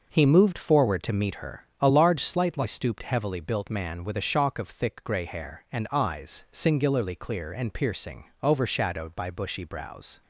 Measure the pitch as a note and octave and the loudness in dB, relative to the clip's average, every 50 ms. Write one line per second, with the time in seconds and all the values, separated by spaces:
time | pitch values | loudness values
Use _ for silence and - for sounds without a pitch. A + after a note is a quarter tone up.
0 | _ _ - D#3+ D3 C3+ D3 F3+ G#3 G3+ E3+ - - - D#3 D3 C3+ G#2+ G2 F2 | _ _ 4 4 6 8 8 8 6 6 2 -4 2 4 6 6 6 4 2 0
1 | - - G2+ G2+ G#2 G2 F#2+ - - - A#2 - _ _ _ _ C#3 C3+ C3+ D3 | 0 -2 0 0 0 -2 -4 -6 -10 -12 -12 -14 _ _ _ _ 4 6 6 6
2 | E3 F3 F3 C#3+ - - - F3+ F3+ F3 - D3 C3 - - - - B2 A2 - | 6 6 4 2 0 -2 0 0 0 0 0 -2 -4 -2 -2 0 0 -2 -2 -4
3 | - - C3 A#2+ G#2 G2+ F#2 F2 D#2+ - A#2 G#2 G2+ - A2+ G2+ F#2 E2 E2 F2 | -4 -2 -2 -2 -2 -2 -6 -6 -4 -2 -2 -2 -2 -2 -4 -4 -2 -4 -6 -6
4 | F2 G2+ G2+ G2+ - - - D3+ C#3+ C#3 - - G2+ - - - - A2+ _ - | -6 -4 -4 -2 -2 0 2 2 0 0 -2 -4 -8 -8 -6 -4 -4 -4 _ -6
5 | _ - G#2+ F#2 F2 - - E2+ D2+ C#2+ D2+ - _ _ - A#2+ A2 - C#3+ D3 | _ -4 -4 -2 -4 -6 -8 -10 -10 -10 -14 -18 _ _ -6 -6 -4 -2 0 0
6 | B2 F2+ D#2 D2+ C#2 - - - - _ - - - E3 D#3 C#3 C3+ C#3 C#3 C3 | 0 0 -4 -6 -8 -8 -8 -10 -10 _ -8 0 0 2 2 2 2 2 2 0
7 | G#2+ F#2 F2+ - - - A2+ F#2 D#2+ D#2 F2 A#2+ B2+ G#2+ - - D3 A#2 F#2 - | 0 -2 -6 -8 -6 -6 -6 -6 -4 -6 -6 -6 -6 -6 -4 -2 -2 -2 -2 -4
8 | - E2 C2 - - _ _ _ - C#3+ D3+ C3 B2+ G#2 - - A2 F#2 E2+ E2+ | -8 -8 -10 -14 -18 _ _ _ 0 0 2 2 0 -2 0 -2 -2 -2 -2 -6
9 | D#2+ E2 E2 - F2+ F2+ F2 G#2+ G2 F#2 - - F2 - - D2+ - - - G1+ | -8 -8 -8 -8 -8 -6 -6 -6 -6 -6 -6 -8 -8 -10 -10 -10 -10 -12 -14 -14
10 | - - - - _ | -12 -14 -14 -14 _